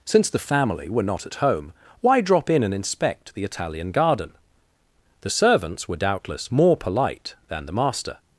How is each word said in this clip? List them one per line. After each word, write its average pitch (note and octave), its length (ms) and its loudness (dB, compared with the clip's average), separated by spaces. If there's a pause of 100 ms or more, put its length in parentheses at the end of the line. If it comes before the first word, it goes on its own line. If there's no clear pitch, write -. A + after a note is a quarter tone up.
Since G#3+ 240 4
the A#2 100 -2
family G#2 500 -2
were A2 140 0
not F#2+ 220 -4
at - 100 -12
home, D#2+ 380 0 (280)
why B3+ 200 4
drop F3+ 280 2
in D#3 140 4
and G2 100 0
inspect - 640 -4
the G2+ 80 -6
Italian E2+ 480 -6
garden? C#3 400 0 (920)
The G2 80 -6
servants F2+ 580 2
were F2+ 80 -4
doubtless F2+ 540 -4
more D#3+ 280 4
polite F#2+ 580 -4 (140)
than D2+ 160 -8
the D#2+ 80 -10
master. A#2+ 440 -4 (200)